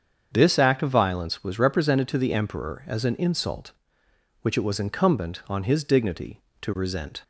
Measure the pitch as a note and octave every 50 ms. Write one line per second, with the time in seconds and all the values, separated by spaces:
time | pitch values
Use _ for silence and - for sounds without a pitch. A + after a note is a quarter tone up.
0 | _ _ _ _ _ _ - A#2 D3 F3 - - C#3 C3 C3+ - D3+ C#3 C3 A#2+
1 | G2+ F#2+ F2+ F2+ E2+ E2 - - - G2 F#2 G#2+ A#2+ C#3 - F3+ D3+ D3+ C#3 C3+
2 | C3 - - C3+ C3 A2+ - G#2+ G#2+ G#2 - D2+ B1+ D#2 - - - - - A2
3 | A#2+ B2 A#2+ - F#3 F3 E3+ - - F#2 A#1+ - - - _ _ _ _ _ _
4 | _ _ _ _ _ _ _ _ _ A#2 - B2 G2+ G#2 G2+ - G2+ G#2 - -
5 | F#3+ F#3+ D#3+ G#2 E2+ E2+ F2+ - - - G2 G2 F#2 A2 C#3 D#3+ C#3+ - C#3 C3
6 | A2+ G2 E2 - B1+ A#1+ A#2 _ _ _ _ _ - - G2+ F#2+ F#2+ F#2 F#2 E2+
7 | D2+ C#2 - - -